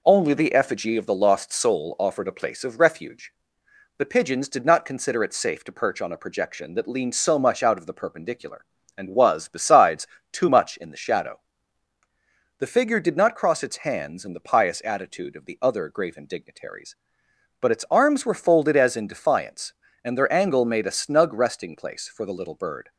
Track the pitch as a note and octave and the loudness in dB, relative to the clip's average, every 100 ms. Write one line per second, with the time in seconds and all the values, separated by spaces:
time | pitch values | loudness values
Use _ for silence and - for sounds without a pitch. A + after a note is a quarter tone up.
0 | F3+ G3 D#3 C#3+ D#3 C3+ - A2 A2 A2+ | 6 6 4 2 2 2 2 -4 -2 -4
1 | G2+ F#2+ G2+ G2 - - A#2+ F#2 D#2+ - | -2 2 4 2 0 -2 0 0 -4 -4
2 | G2 G2 F#2+ - F#2+ - C3 A2+ D#3+ D#3+ | -4 -4 -8 -6 -10 -8 -10 2 2 2
3 | - - - _ _ _ _ _ _ _ | -18 -18 -20 _ _ _ _ _ _ _
4 | C#3+ B3 G#3+ C3 C#3 C3+ B2+ E3+ - C3 | 0 0 0 -2 -4 -2 4 2 2 -8
5 | - B2 G2+ - - D2+ - - G#2 - | -4 -2 -4 -4 -6 -6 -12 -4 -4 -4
6 | F2+ E2 F#2+ F#2 F2+ - D#2+ F#2 - B2+ | -10 -8 -8 -6 -6 -8 -8 -6 -4 -6
7 | B2+ - - D3+ B2+ - A#2 G2 E2 - | -4 -2 0 4 2 4 0 0 -6 -12
8 | F2+ E2 E2+ A#2+ - - _ _ _ - | -12 -10 -10 -10 -14 -18 _ _ _ -16
9 | F#2+ G2+ A#2 D#2+ - E2 - D3 F2+ D#2+ | -4 4 4 4 -6 -8 6 8 8 2
10 | - _ _ - F3+ B2 - - E2+ C#2+ | -12 _ _ -4 4 4 4 -10 -16 -12
11 | - G#2 - - _ _ _ _ _ _ | -2 -2 -2 -14 _ _ _ _ _ _
12 | _ _ _ _ _ _ C3 A#3+ A#3+ A3+ | _ _ _ _ _ _ -2 -2 0 0
13 | E3+ D3 G#3+ - F#3+ D#3 B2+ - D#3 G#2+ | 0 2 0 2 0 0 -4 -8 -6 -6
14 | D2 F2 G2+ E2+ - A#2+ F#2 - - G2+ | -8 -12 -14 -14 0 2 2 -2 -8 -8
15 | F2+ - D#2+ D2+ C#2 - C3 G#2 D#2 - | -10 -12 -12 -12 -18 -2 -2 -2 -8 -6
16 | F2+ D#2 D2 F2 _ _ - G1+ - _ | -8 -8 -12 -12 _ _ -18 -16 -20 _
17 | _ _ _ _ _ _ A#2+ A2+ - F#3 | _ _ _ _ _ _ -2 -2 2 2
18 | D4 C#4+ B3 F#3 - E3 D3+ C#3+ B2+ A#2 | 4 2 -2 -2 4 4 4 4 2 0
19 | G#2 - - A#2+ B1+ - - _ _ _ | -8 -4 0 0 -2 -14 -16 _ _ _
20 | B2 B2 C#3 E3+ G3 C3+ A#2+ A2+ F#2+ - | -8 -2 0 2 2 2 2 0 -2 -6
21 | - D3 E3 G#2+ A#2+ - F2 D2+ D#2+ - | 2 4 4 2 -2 -2 -14 -12 -12 -12
22 | - - G2 F#2 F2+ D#2 F2 C2 - | -18 -12 -10 -8 -10 -8 -10 -10 -16